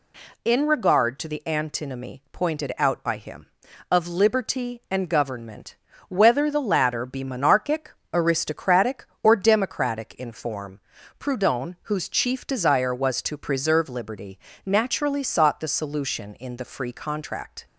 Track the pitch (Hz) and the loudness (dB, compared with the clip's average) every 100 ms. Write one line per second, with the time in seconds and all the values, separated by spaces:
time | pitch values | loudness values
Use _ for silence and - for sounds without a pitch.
0 | _ - - - 226 240 294 294 196 147 | _ -20 -20 -4 0 2 2 2 4 4
1 | 120 135 156 151 - 156 156 - 143 123 | 4 -2 -6 -6 -2 -2 -2 -6 -6 -6
2 | 113 131 _ - 175 151 139 - 143 123 | -8 -12 _ -2 -2 -2 -4 0 0 0
3 | 123 107 - 76 76 _ _ - - 180 | -4 -4 -8 -14 -18 _ _ -20 0 0
4 | 165 175 208 254 - 262 247 240 _ 190 | 2 2 4 2 -2 -4 -4 -8 _ -4
5 | 175 156 139 123 113 107 - _ _ - | 0 0 0 -4 -10 -14 -16 _ _ -20
6 | _ 185 220 240 302 294 247 156 127 120 | _ 6 6 6 0 0 2 4 4 2
7 | 127 135 131 127 147 202 - 311 - _ | -4 -6 -6 0 4 4 2 -4 -4 _
8 | _ 175 165 165 - 147 - 180 220 269 | _ 0 2 0 -2 -4 2 4 2 -4
9 | - _ 214 220 214 220 190 - 127 113 | -18 _ 4 4 4 4 2 -2 -2 -2
10 | 110 - 123 113 120 104 98 95 _ - | -8 -8 -10 -6 -6 -6 -8 -12 _ -20
11 | - _ - 247 185 123 151 180 - 202 | -20 _ -4 2 2 2 -4 -10 -4 -4
12 | - - 240 254 - 254 170 135 127 127 | -2 -2 -2 -4 -4 0 2 2 2 0
13 | 131 127 - 147 - 135 147 160 160 123 | -2 -2 -6 -8 -2 -2 2 2 2 -6
14 | 110 104 101 95 - - - 196 233 - | -6 -10 -10 -14 -20 -14 0 0 0 -2
15 | 294 285 269 - 151 - 156 - 147 147 | -2 -2 -2 2 2 2 -6 -4 -4 -4
16 | 139 - 104 104 127 123 120 - 123 - | -4 -6 -10 -10 -10 -8 -10 -6 -8 -6
17 | 151 151 147 95 - - - | -6 -6 -4 -8 -8 -14 -18